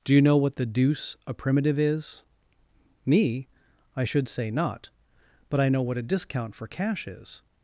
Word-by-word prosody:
Do 135 - +4
you 140 - +10
know 145 +1 +7
what 140 -1 +2
the 125 - -2
deuce 130 +6 0
a 130 - -5
primitive 140 +4 +1
is?" 150 +1 -1 0.8
"Me? 135 - +3 0.5
I 130 - 0
should 130 +2 0
say 115 -2 -4
not! 165 +9 -3 0.6
But 140 -1 +1
I 135 - +4
know 135 -1 +2
what 125 0 -2
a - - -4
discount 125 - -3
for 115 - -12
cash 195 - -4
is." 95 -2 -13
135 Hz, 180 wpm, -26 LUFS, 125-150 Hz, 0.8 s, you